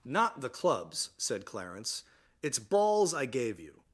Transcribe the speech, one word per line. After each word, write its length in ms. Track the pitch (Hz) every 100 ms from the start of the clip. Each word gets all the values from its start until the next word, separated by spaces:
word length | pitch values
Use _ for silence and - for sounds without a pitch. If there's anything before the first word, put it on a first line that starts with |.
"Not 380 | 123 170 226 -
the 80 | 127
clubs," 640 | - 180 113 82 - - -
said 280 | - 107
Clarence; 580 | - 107 90 92 113 - - _ _ _
"it's 180 | 151 131
balls 540 | 107 202 214 214 185
I 120 | 165
gave 360 | 135 127 117 90
you. 220 | 78 - _